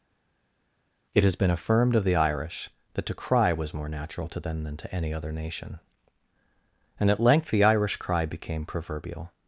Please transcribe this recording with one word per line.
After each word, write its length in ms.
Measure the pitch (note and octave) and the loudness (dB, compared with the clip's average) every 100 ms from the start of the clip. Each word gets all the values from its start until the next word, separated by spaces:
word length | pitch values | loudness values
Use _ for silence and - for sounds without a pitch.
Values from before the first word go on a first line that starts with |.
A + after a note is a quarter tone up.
| _ _ _ _ _ _ _ _ _ _ _ | _ _ _ _ _ _ _ _ _ _ _
'It 80 | G#2+ | 4
has 120 | G2 | 4
been 160 | E2+ F#2 | 4 0
affirmed 440 | F2 - A2+ B2 | 0 2 2 4
of 100 | A#2+ | 2
the 100 | F#2+ | 2
Irish, 540 | F2 D#2 D2 D#2+ - - _ _ | 2 2 0 -6 -10 -14 _ _
that 140 | - - | -6 -6
to 80 | |
cry 360 | G2 - B2+ G2 | -8 0 2 4
was 220 | E2 D#2 | 2 -2
more 160 | D#2 D2+ | -4 -6
natural 400 | D2+ D2 - D#2 | -6 -8 -8 -6
to 120 | F2 | -4
them 220 | D#2+ D#2+ | -4 -4
than 140 | D#2 D2 | -4 -6
to 160 | - | -6
any 180 | F2+ D#2+ | -4 -2
other 200 | D#2 D#2 | -2 -4
nation, 460 | D#2 D#2+ - - E2 _ _ _ _ _ _ _ _ _ _ _ - | -6 -6 -8 -10 -12 _ _ _ _ _ _ _ _ _ _ _ 0
and 100 | G2+ | 2
at 120 | G#2 | 6
length 280 | A#2 D3+ - | 6 4 2
the 140 | G#2 | 4
Irish 340 | G2+ A2 G#2 - | 4 4 0 -4
cry 280 | - F2 D#2+ | -2 -2 -2
became 360 | - - D#2+ | -6 -6 -6
proverbial. 680 | D#2 E2+ - D2+ - - E2 _ | -4 -6 -6 -8 -6 -10 -12 _